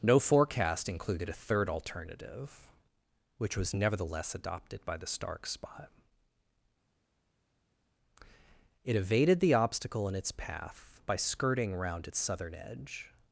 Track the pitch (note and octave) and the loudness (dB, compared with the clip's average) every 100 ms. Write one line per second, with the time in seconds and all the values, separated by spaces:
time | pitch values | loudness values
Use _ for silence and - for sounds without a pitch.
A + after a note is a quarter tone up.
0 | A2 C3 - C#3+ D3 B2 E2+ E2 - F2+ | 8 6 8 6 6 2 0 0 -4 -4
1 | - E2+ F2 F#2 - G#2 F#2 D#2+ - E2+ | -2 -4 -4 -8 0 2 2 -2 -6 -10
2 | E2 E2 - A#2 C#3 - - _ _ _ | -10 -12 -12 -10 -12 -14 -20 _ _ _
3 | _ _ _ _ A2 G#2 F2 G2+ G#2 G2+ | _ _ _ _ -4 -2 -2 2 2 2
4 | E2 D#2+ - - - F2 - - - E2 | -2 -4 -6 -6 -6 -8 -10 -10 -8 -6
5 | F2+ - - E2 - - - - D3 _ | -6 -6 -6 -6 -8 -10 -10 -14 -18 _
6 | _ _ _ _ _ _ _ _ _ _ | _ _ _ _ _ _ _ _ _ _
7 | _ _ _ _ _ _ _ _ _ _ | _ _ _ _ _ _ _ _ _ _
8 | _ _ - - - - _ _ B2+ A2 | _ _ -20 -20 -20 -20 _ _ 0 0
9 | F#2 A2 D#3 F3+ F3+ A#2+ A2+ - - A2+ | 4 4 6 6 6 6 4 0 -4 -2
10 | G2 F#2+ - - - - - - - - | -2 -2 -4 -8 -8 -8 -10 -14 -20 -12
11 | - G2 - - C3 B2+ A2 F2+ F#2 E2+ | -4 -2 -2 0 0 2 0 0 -2 -4
12 | E2+ - - F#2 E2+ E2 E2 B2 C#3 - | -6 -4 -4 -4 -6 -8 -10 -12 -10 -12
13 | - _ _ | -14 _ _